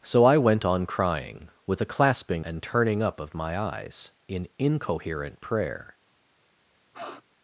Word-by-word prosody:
So 120 Hz, -1 st, +6 dB
I 130 Hz, +3 st, +9 dB
went 110 Hz, -8 st, +5 dB
on 90 Hz, 0 st, +1 dB
crying, 85 Hz, -10 st, -2 dB, 0.2 s
with 95 Hz, -1 st, -2 dB
a -, -, +1 dB
clasping 125 Hz, -, +2 dB
and 80 Hz, 0 st, -8 dB
turning 110 Hz, -2 st, +1 dB
up 100 Hz, -7 st, -2 dB
of 75 Hz, +2 st, -12 dB
my 80 Hz, +1 st, -5 dB
eyes, -, -, -6 dB, 0.2 s
in 90 Hz, -2 st, -7 dB
incoherent 100 Hz, -, -2 dB
prayer. -, -, -4 dB
95 Hz, 135 wpm, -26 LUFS, 80-120 Hz, 0.2 s, I